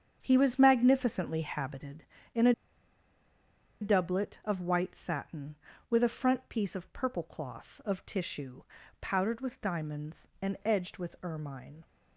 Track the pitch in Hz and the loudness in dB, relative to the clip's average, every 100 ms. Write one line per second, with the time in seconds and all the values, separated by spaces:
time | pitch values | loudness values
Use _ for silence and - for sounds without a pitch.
0 | _ _ - 254 269 - 269 254 247 269 | _ _ 2 4 6 6 6 8 6 6
1 | 240 - 165 160 151 - 135 135 143 147 | 2 -2 -2 -2 -4 -6 -6 -8 -12 -14
2 | - - - 233 240 240 _ _ _ _ | -20 -20 -6 4 4 4 _ _ _ _
3 | _ _ _ _ _ _ _ _ 202 196 | _ _ _ _ _ _ _ _ 2 2
4 | 175 180 202 - - 190 175 175 180 - | 4 -2 -2 -6 -4 -2 0 0 0 -6
5 | - 151 - 156 143 151 - - _ 226 | -4 -6 -6 -10 -10 -14 -20 -20 _ 2
6 | 233 - 254 262 _ 226 202 185 - - | 2 2 0 0 _ -2 -2 -2 -8 -6
7 | 254 254 - - 135 120 - - - 185 | -4 -4 -8 -8 -10 -10 -16 -10 -4 -4
8 | - 190 170 - 135 127 - - - _ | -4 -6 -6 -8 -10 -12 -20 -20 -20 _
9 | - 190 202 233 254 - 202 170 151 147 | -4 -2 -2 -2 -6 -6 -4 -4 -4 -6
10 | 151 - - _ 196 - 220 208 180 - | -8 -12 -20 _ -6 -2 0 0 -2 -8
11 | 175 - 175 156 147 135 131 151 - _ | -10 -8 -8 -6 -8 -10 -14 -18 -20 _
12 | _ | _